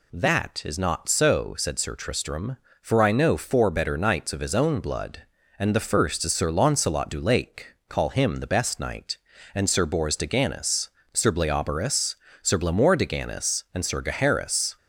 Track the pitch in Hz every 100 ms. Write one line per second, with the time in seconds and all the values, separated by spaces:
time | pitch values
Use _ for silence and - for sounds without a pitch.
0 | _ 87 131 156 - - - 78 92 76
1 | - - 151 85 52 50 - 67 - -
2 | - 69 - 76 107 131 _ _ - 113
3 | 107 113 156 85 - 131 107 82 76 73
4 | 107 85 - 73 71 95 156 131 73 62
5 | 50 - - _ _ _ 101 107 - 101
6 | - - 82 - 82 85 139 143 - 73
7 | 64 76 85 123 - - - _ _ -
8 | 76 131 131 67 67 104 123 - 64 55
9 | - - _ - - 101 98 - 82 82
10 | 78 - 80 120 139 - - - - _
11 | _ - 117 85 80 71 71 73 117 -
12 | - - - - - 95 85 87 147 175
13 | 98 73 60 50 - - _ 92 - 69
14 | 67 - 139 104 50 - - -